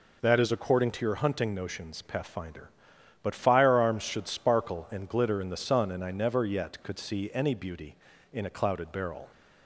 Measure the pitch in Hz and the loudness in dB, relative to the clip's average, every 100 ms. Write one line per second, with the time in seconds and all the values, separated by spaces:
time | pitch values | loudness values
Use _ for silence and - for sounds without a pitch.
0 | _ _ 117 120 117 117 - 127 120 - | _ _ 4 4 4 0 4 4 4 0
1 | 113 98 147 - 113 98 90 - 82 80 | -2 0 0 0 -2 -2 -6 -8 -12 -14
2 | - 92 - - 82 76 87 _ - - | -8 -8 -6 -10 -10 -14 -20 _ -20 -20
3 | - _ 104 - 131 127 135 123 113 110 | -20 _ -6 0 4 8 8 6 4 0
4 | - 110 98 - - 117 - 85 82 101 | -4 -6 -6 -2 2 2 2 -8 -8 -10
5 | 95 117 120 101 92 87 - 131 101 90 | -2 0 2 0 -2 -6 0 2 2 -4
6 | 92 95 113 131 110 98 82 - - 95 | -6 -2 0 0 0 -2 -4 -10 -10 -10
7 | - 104 101 120 147 110 92 87 78 - | -6 -4 -4 -2 -2 -2 -6 -10 -14 -16
8 | - - _ 113 98 - 107 90 80 95 | -20 -20 _ -8 -8 -2 -2 -2 -6 -6
9 | 92 78 - _ _ _ | -6 -8 -16 _ _ _